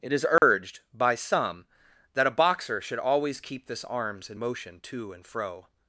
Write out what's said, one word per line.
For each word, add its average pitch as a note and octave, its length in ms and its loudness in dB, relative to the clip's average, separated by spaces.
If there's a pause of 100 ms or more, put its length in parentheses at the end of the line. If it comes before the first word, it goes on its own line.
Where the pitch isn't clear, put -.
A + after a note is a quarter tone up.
It B2 100 -6
is C#3+ 180 0
urged, B2 520 4 (120)
by A#2+ 220 2
some, G#2 500 -2 (500)
that C3+ 120 4
a C3 40 2
boxer D#3 500 2
should A#2+ 180 -8
always C#3+ 400 0
keep - 280 -12
this - 180 -10
arms G#2+ 440 -6
in G#2 100 -12
motion A2 440 -6
to A2+ 300 -10
and F2+ 140 -18
fro. F#2 420 -8 (200)